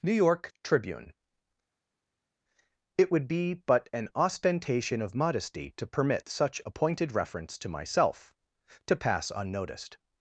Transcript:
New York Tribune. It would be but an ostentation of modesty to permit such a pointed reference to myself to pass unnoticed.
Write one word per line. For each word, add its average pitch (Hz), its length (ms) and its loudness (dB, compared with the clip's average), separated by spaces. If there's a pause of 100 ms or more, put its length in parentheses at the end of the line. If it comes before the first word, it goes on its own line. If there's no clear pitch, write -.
New 185 100 2
York 175 400 4 (100)
Tribune. 95 500 0 (1800)
It 185 120 6
would 151 200 2
be 175 260 0
but 131 400 2
an 113 220 -4
ostentation 156 840 0
of 101 140 -4
modesty 127 640 -4
to - 100 -6
permit 139 420 0
such - 380 -2
a 110 60 -8
pointed 160 400 -2
reference 87 480 -4
to - 80 -8
myself 80 680 -2 (540)
to 185 80 4
pass 98 360 0
unnoticed. 98 680 -8 (220)